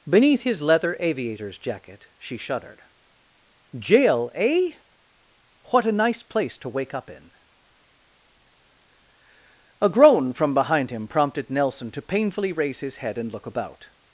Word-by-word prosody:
Beneath 260 +7 +6
his 235 -9 -1
leather 160 +3 +2
aviator's 115 - -5
jacket - - -11
she - - -9
shuddered. - - -7 1.0
"Jail, 120 0 +4
eh? 355 +2 +1 0.9
What 250 -2 +2
a 225 - +2
nice 225 +2 0
place 220 -2 -2
to - - -9
wake 135 0 -6
up 135 -2 -9
in!" - - -20 2.5
A 205 - +5
groan 225 - +7
from 150 +2 0
behind 135 -1 +1
him 110 -3 -9
prompted 145 -1 -1
Nelson 130 -4 -1
to 145 - -9
painfully 200 -1 -2
raise 150 -6 -2
his 135 -2 -3
head - - -7
and 115 -1 -6
look 110 - -12
about. - - -9
155 Hz, 135 wpm, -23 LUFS, 130-215 Hz, 2.5 s, groan